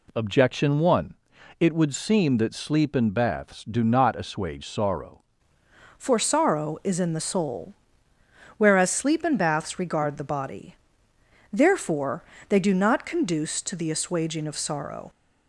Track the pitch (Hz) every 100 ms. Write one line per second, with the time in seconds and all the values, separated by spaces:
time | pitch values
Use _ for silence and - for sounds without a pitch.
0 | _ 117 107 135 127 - 147 147 175 127
1 | - - _ _ - - 170 160 156 -
2 | - 214 156 120 110 - - 151 151 131
3 | 113 98 120 73 69 - - 110 113 135
4 | 123 - 101 - 87 71 - - 101 82
5 | 60 - _ _ _ _ _ _ - _
6 | - 220 - 294 311 156 151 156 196 175
7 | 175 156 - 190 151 110 - - _ _
8 | _ _ _ _ - - 214 190 185 -
9 | 269 320 349 254 170 156 - - 175 160
10 | 151 143 139 143 135 98 - _ _ _
11 | _ _ _ _ _ 202 220 190 - 151
12 | 135 117 - - - 202 190 185 202 302
13 | - 349 214 160 156 - - 165 165 156
14 | - 175 160 160 151 - - 147 - 55
15 | - _ _ _